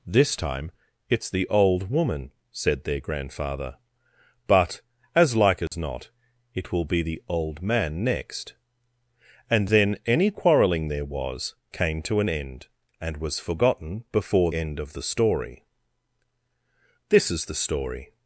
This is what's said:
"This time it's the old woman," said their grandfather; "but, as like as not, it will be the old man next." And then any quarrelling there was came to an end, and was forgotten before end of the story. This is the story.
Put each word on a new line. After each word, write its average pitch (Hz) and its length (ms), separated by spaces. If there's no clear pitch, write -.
"This 117 300
time 71 360
it's - 200
the 95 180
old 95 420
woman," 104 420
said 71 320
their 71 160
grandfather; 69 760
"but, 92 340
as 156 220
like 101 260
as 82 160
not, 71 320
it - 180
will 85 140
be 85 160
the 82 260
old 78 340
man 92 420
next." - 520
And 104 200
then 104 380
any 165 260
quarrelling 95 580
there 73 160
was 65 500
came 80 300
to 104 180
an 104 80
end, 67 380
and 80 160
was 76 220
forgotten 92 720
before 92 420
end 80 260
of 71 140
the 85 80
story. 71 640
This 202 220
is 82 140
the - 100
story. 65 560